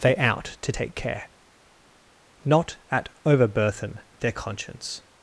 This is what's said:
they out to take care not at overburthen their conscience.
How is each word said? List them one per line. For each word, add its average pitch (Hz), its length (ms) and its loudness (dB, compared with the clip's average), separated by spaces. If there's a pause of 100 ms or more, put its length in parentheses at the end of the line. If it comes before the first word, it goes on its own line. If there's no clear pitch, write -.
they 127 160 4
out - 440 0
to - 100 -4
take - 260 -6
care - 340 -8 (1160)
not 156 320 2 (140)
at - 180 -2 (160)
overburthen 110 720 2 (220)
their 120 100 0
conscience. - 720 -10 (200)